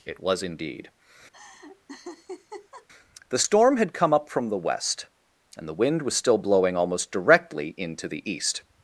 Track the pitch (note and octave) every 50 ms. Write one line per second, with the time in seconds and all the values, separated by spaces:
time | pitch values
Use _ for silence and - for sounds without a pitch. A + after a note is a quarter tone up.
0 | _ D#2+ E2 - - F#2 F#2+ F2+ G2 F2 E2 - D#2+ D2+ B1+ - - - _ _
1 | _ _ - - - - _ - - - - - - D4 F#4+ _ _ - C#4 -
2 | - F4+ D#4+ _ _ - F#4 - _ _ A4 G#4 - _ - A#4+ _ _ - -
3 | _ _ _ - - _ B2+ B2 - - G#3 G#3 A#3 C4 C#4+ A3+ A3 E3 - -
4 | F3+ D#3+ D3+ D3 D3 - - C3+ B2 A2 G#2 F#2+ E2 D#2+ A#1+ - - - - -
5 | - _ _ _ _ _ _ _ _ _ - - E2+ F#2+ D#2+ E2 A2+ C#3 D#3+ E3
6 | D3 A#2+ - - - C3 A2+ G#2 F2+ G2+ G2+ F#2+ F#2 F#2 F2+ F2 F2 F2 F2+ F2
7 | - _ - G2+ F2+ A#2+ D#3+ F3 F3+ - - D2+ D2 D#2+ - - F#2+ E2 E2 -
8 | - E2 D#2 D2+ - G#2 F#2 - - - - - _ _ _ _